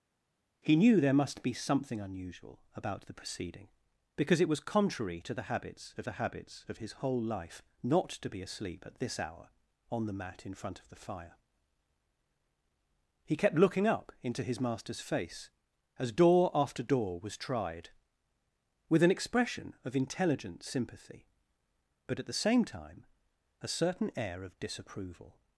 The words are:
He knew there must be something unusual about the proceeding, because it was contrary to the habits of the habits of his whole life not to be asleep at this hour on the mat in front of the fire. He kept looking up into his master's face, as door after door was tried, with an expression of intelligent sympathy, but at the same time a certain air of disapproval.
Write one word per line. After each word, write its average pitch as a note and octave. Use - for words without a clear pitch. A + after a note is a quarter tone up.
He D#3
knew G#3
there C#3
must C#3
be B2+
something C3
unusual F#2
about G2+
the -
proceeding, -
because D#3
it F3
was D3+
contrary A#2+
to C3
the A#2+
habits -
of G#2+
the G#2+
habits F2
of G#2
his A2
whole C3
life G#2+
not D3
to -
be G2
asleep F2+
at -
this A#2+
hour E2
on A2+
the G2+
mat F#2+
in F#2+
front F#2+
of -
the F2+
fire. F2
He D#3
kept G3
looking F#3+
up D#3
into B2
his A2+
master's A#2
face, -
as B2
door F3
after C#3
door G#2+
was G2+
tried, F2
with D#3+
an F3
expression -
of B2+
intelligent C3+
sympathy, -
but B2+
at -
the A#2+
same A#3
time D#2
a -
certain F3+
air F#2
of F2+
disapproval. -